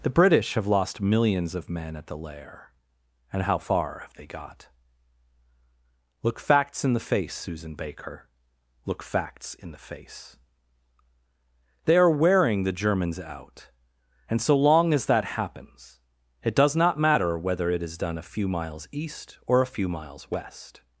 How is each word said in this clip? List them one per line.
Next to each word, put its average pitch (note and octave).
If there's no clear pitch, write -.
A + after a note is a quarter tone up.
The C3+
British E3+
have G2+
lost G2
millions G2
of E2
men D#2+
at D2+
the E2
Lair D2
and F#2+
how F#2+
far E2
have -
they D2
got? D2+
Look A#2+
facts -
in C3
the A#2
face, G2+
Susan D#2+
Baker, D2
look -
facts -
in -
the D2
face." -
"They E3
are F3+
wearing D3+
the F#2
Germans F#2
out D2
and A#2
so C#3+
long D#3
as C#3+
that A2+
happens -
it A2+
does C#3
not E3
matter F#2+
whether F2
it F2
is E2
done E2+
a -
few G2+
miles E2
east -
or B2+
a B2+
few F#2+
miles D#2
west. -